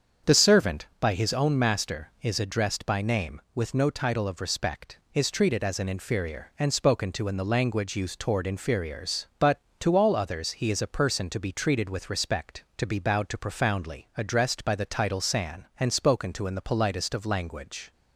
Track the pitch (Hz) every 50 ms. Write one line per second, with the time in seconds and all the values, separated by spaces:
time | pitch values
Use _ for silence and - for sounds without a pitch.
0 | _ _ _ _ _ - 147 - - 202 208 202 - 92 76 73 - - _ _
1 | - 113 95 85 110 - 123 127 139 151 147 131 123 113 107 95 - - 85 73
2 | 78 - _ _ - 120 95 - 104 98 - 117 107 101 - - - - 104 101
3 | 101 113 117 107 87 76 69 76 _ _ _ 120 117 - - 131 139 147 - -
4 | - 123 117 113 104 98 90 - 95 - - - - 87 - - - - - _
5 | _ _ _ 147 135 - - - 208 180 123 101 107 98 92 - 98 95 95 92
6 | - - 123 101 87 80 76 67 - - _ - 143 143 - - - 143 123 -
7 | 110 92 - - 110 98 98 95 95 101 117 123 127 123 107 110 101 95 - 104
8 | 95 90 - _ - - 107 95 90 95 98 95 - - 120 98 85 80 73 -
9 | 95 - - - - _ _ _ 151 143 143 _ _ _ _ _ - 170 175 190
10 | 208 220 180 110 98 - 92 80 80 - - - 120 110 104 - - - - -
11 | 143 131 - - 98 85 - 101 90 98 - - - 160 143 117 104 92 92 -
12 | - - 101 - - _ 107 82 - - _ - _ _ _ - - 95 107 101
13 | 87 113 104 104 101 _ - - - 104 - - 131 110 101 98 82 80 76 67
14 | - _ _ - 113 95 120 117 123 127 - - - 117 104 98 101 - - -
15 | 110 95 95 95 - - - 120 87 80 78 92 - _ _ - 131 123 - -
16 | - 147 127 - - 92 - - 101 92 92 95 - - 127 110 110 101 90 90
17 | - - - 107 98 107 104 92 87 80 80 73 - - - - - - _ _
18 | _ _ _